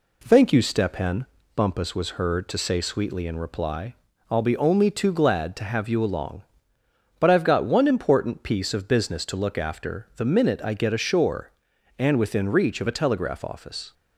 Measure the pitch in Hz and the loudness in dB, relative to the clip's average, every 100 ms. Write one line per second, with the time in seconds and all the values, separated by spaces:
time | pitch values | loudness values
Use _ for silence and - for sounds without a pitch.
0 | _ _ - 240 262 131 - - 92 - | _ _ 6 6 8 4 4 0 0 0
1 | 92 95 135 _ _ - 104 92 87 95 | -2 -2 -6 _ _ -2 0 0 -4 -4
2 | 90 - 87 87 92 - - 90 - - | -6 -4 -2 -2 -4 -8 -4 -4 -2 -4
3 | 104 90 85 82 82 - 80 78 107 - | -4 -4 -6 -6 -8 -6 -6 -6 -10 -14
4 | _ _ _ 113 113 120 147 196 202 - | _ _ _ 0 0 2 2 4 2 2
5 | 196 165 147 90 82 92 101 113 107 113 | -2 2 2 2 -4 -8 -6 -4 -2 -2
6 | 110 87 71 90 - _ _ _ _ _ | 0 -4 -6 -12 -20 _ _ _ _ _
7 | _ _ 170 180 165 131 82 190 285 254 | _ _ 4 4 4 2 4 2 4 2
8 | - 135 117 - - 104 92 107 98 123 | 4 2 2 -8 -2 -2 0 -4 0 0
9 | - 82 - 95 101 - 80 80 87 87 | 0 -6 -6 -4 -4 -2 -6 -6 -10 -10
10 | - - 120 196 233 101 104 110 110 110 | -14 -4 0 2 2 0 -4 -2 -2 -2
11 | - 185 120 69 - _ _ _ _ - | 0 2 2 -2 -12 _ _ _ _ -4
12 | 135 135 107 107 98 156 156 - 104 - | 0 2 0 0 0 0 0 -2 -6 -2
13 | 147 98 73 67 - - - - - _ | -2 -2 -4 -6 -10 -12 -14 -14 -16 _
14 | _ | _